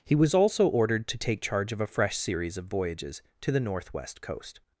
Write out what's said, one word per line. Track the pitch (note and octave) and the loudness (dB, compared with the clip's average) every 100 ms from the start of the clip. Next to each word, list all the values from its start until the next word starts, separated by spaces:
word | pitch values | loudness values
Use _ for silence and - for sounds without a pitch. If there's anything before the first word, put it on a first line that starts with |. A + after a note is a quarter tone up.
He | - | 2
was | D3 D#3 | 4 6
also | F#3 G#3 - F#3+ | 6 4 4 4
ordered | A#2+ A2 A2+ A2 | 4 2 2 -2
to | A2+ | -4
take | - G#2+ | -2 -2
charge | - G2+ G2+ | -2 -2 -2
of | G#2+ | -4
a | G#2+ | -4
fresh | - G2+ - | 0 0 0
series | - E2+ E2+ F#2 | -4 -2 -4 -6
of | |
voyages | F#2 G2 F2+ E2 C#2+ - _ _ | -4 -2 -2 -4 -10 -12 _ _
to | - | -2
the | C3+ | -2
northwest | A#2 F#2 - D2+ C2+ - | -2 -4 -6 -10 -10 -14
coast. | - C2+ - - _ _ | -10 -10 -10 -20 _ _